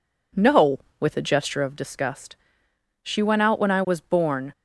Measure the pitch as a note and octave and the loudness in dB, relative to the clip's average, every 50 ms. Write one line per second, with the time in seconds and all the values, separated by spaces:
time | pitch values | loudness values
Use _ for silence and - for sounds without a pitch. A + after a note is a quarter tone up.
0 | _ _ _ _ _ _ _ F#3+ G3+ B3+ D4 A3+ D#3 C#3+ C3+ - _ _ _ _ | _ _ _ _ _ _ _ 2 2 4 6 6 4 4 2 -4 _ _ _ _
1 | - D3+ - D3 D3 - - C#3+ - - - C#3+ C#3+ C3 C#3+ - C#3+ - - - | -4 -2 -2 -4 -2 0 0 0 0 -4 -4 -4 -4 -4 -6 -10 -12 -12 -8 -6
2 | C#3 B2+ C#3 - - - - _ _ _ _ _ _ _ _ _ _ _ _ _ | -6 -6 -6 -10 -18 -20 -20 _ _ _ _ _ _ _ _ _ _ _ _ _
3 | _ - - G#3 G#3 G#3 G#3+ G#3+ G#3+ G#3+ A3 - G#3 G3 F#3+ F#3+ F#3+ F#3 F3+ D#3+ | _ -6 -4 -2 0 0 2 2 2 2 2 2 0 0 0 0 0 -2 -2 -4
4 | _ _ - F3 E3+ D#3 C#3 C3 C3 C#3+ - _ | _ _ 0 0 0 0 -2 -4 -6 -10 -14 _